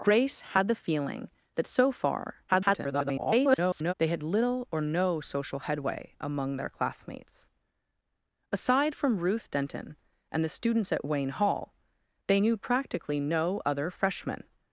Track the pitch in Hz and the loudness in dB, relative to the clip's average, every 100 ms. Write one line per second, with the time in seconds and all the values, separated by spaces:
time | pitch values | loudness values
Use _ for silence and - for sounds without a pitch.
0 | - 214 269 - - 190 196 226 - 151 | 6 4 4 -2 0 0 2 -2 0 0
1 | 139 110 - _ _ - 165 - 269 - | -2 -6 -10 _ _ -6 0 2 2 2
2 | 139 - - - _ 185 190 202 139 139 | -2 -2 -6 -14 _ 2 2 0 0 -2
3 | 135 135 - 240 277 254 180 185 165 185 | -2 -2 2 2 4 4 2 0 -2 0
4 | 160 165 151 202 247 254 240 156 151 165 | 0 0 0 0 0 -2 -2 -2 0 0
5 | 185 160 - 143 143 139 - 151 135 - | 0 -2 -4 -6 -4 -6 -4 -2 -2 -4
6 | - _ 147 143 135 135 - _ 127 - | -10 _ -4 -2 -2 -4 -6 _ -4 -4
7 | - - - _ _ _ _ _ _ _ | -14 -14 -16 _ _ _ _ _ _ _
8 | _ _ _ _ _ 202 - 262 294 - | _ _ _ _ _ -4 2 2 2 0
9 | 277 202 175 220 - 143 139 - 156 151 | 0 2 2 0 -2 -4 -4 -6 -10 -16
10 | _ _ _ 160 160 - 233 226 202 160 | _ _ _ -2 -2 0 0 0 0 -2
11 | 147 147 135 - 202 - - _ _ _ | 0 -2 -2 0 0 0 -6 _ _ _
12 | _ _ - 196 214 226 - 247 269 175 | _ _ 0 2 4 0 0 0 0 -6
13 | - 147 143 160 170 202 - 143 160 - | -2 -2 0 0 0 0 -2 -2 -4 -2
14 | 196 - - - - _ _ | -2 -2 -6 -8 -12 _ _